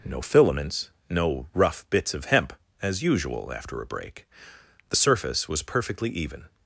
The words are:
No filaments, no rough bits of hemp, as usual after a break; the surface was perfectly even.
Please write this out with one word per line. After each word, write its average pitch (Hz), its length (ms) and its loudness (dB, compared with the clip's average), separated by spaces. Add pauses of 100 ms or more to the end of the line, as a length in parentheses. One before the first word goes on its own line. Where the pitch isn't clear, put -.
No 65 180 -6
filaments, 73 720 4 (180)
no 82 440 0
rough 90 360 2
bits - 240 0
of 71 120 -8
hemp, - 280 2 (280)
as 98 220 -4
usual 64 500 0
after 60 280 -8
a 52 40 -8
break; - 440 -12 (640)
the - 60 0
surface - 540 2
was 80 140 -2
perfectly 117 480 -4
even. 80 340 -6 (200)